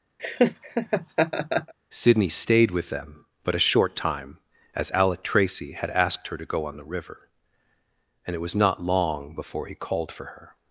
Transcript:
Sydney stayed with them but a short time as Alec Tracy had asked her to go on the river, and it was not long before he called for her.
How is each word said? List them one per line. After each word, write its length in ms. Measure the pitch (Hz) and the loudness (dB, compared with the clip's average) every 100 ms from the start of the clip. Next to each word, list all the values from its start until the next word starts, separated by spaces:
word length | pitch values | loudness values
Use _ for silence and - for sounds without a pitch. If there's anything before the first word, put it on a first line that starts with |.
| _ _ - - 247 - - - 233 190 170 - 165 - 151 - 156 - _ | _ _ -12 2 2 2 -6 -6 -2 -4 -2 0 0 -2 -2 -2 -2 -20 _
Sydney 360 | - 120 110 90 | 2 6 6 4
stayed 400 | - - 117 113 | 0 4 4 6
with 180 | 90 - | 2 -4
them 380 | 71 73 78 _ _ | -8 -8 -20 _ _
but 100 | - | -2
a 40 | 87 | 0
short 380 | - 120 92 - | 4 4 2 0
time 420 | 82 71 67 - _ _ _ | -2 -2 -10 -18 _ _ _
as 160 | - 73 | -6 -2
Alec 300 | 92 95 90 | 2 2 0
Tracy 500 | - 107 95 - 71 | 0 2 2 -2 -8
had 180 | - 85 | -8 -2
asked 380 | 90 90 - - | 0 0 -2 -8
her 100 | 78 | -10
to 80 | 82 | -4
go 180 | 85 | -4
on 140 | 76 71 | -4 -8
the 80 | 73 | -8
river, 420 | 87 - - _ _ _ _ _ _ _ _ _ _ - | -8 -8 -20 _ _ _ _ _ _ _ _ _ _ -8
and 80 | |
it 60 | 85 | -4
was 160 | 85 104 | -2 2
not 260 | 101 - | 2 2
long 520 | 90 92 85 76 71 76 | 0 2 2 -2 -8 -12
before 300 | - 78 71 | -8 -8 -8
he 80 | |
called 360 | - - 92 80 | -10 -4 -4 -4
for 140 | - | -10
her. 320 | - - 85 _ _ | -14 -16 -20 _ _